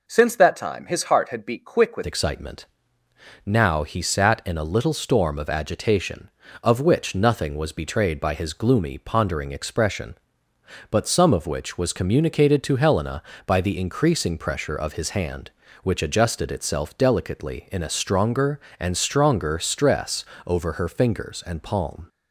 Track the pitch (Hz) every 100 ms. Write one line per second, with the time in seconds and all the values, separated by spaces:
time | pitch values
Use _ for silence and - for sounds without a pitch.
0 | _ - 240 - 175 - 85 62 - 170
1 | - 135 82 117 107 117 - - 226 -
2 | - - 80 - - - - _ _ _
3 | _ _ - - - 110 104 78 76 90
4 | - - 101 113 - 82 78 104 156 147
5 | - 123 82 73 87 76 - 85 - 101
6 | - - - _ - - 110 120 156 151
7 | - 92 117 110 80 73 78 - 78 110
8 | 98 73 78 82 82 - 110 127 73 67
9 | - 110 101 78 69 69 - - 107 -
10 | 57 - _ _ _ _ _ - - 107
11 | - - 180 92 80 67 - - 85 -
12 | 92 123 160 - 147 143 - 135 156 104
13 | 69 67 - - - 95 95 90 92 -
14 | 160 165 87 82 - 71 - 73 78 -
15 | 80 104 78 69 - _ _ - 95 90
16 | 80 104 117 - 69 62 - 76 73 -
17 | 131 101 - - 73 65 - 95 76 -
18 | - 95 110 120 139 147 - - 90 90
19 | - 139 147 107 76 80 - - 139 85
20 | - - - - - 87 85 - 85 -
21 | 123 - - - - 82 - 101 80 -
22 | 82 _ _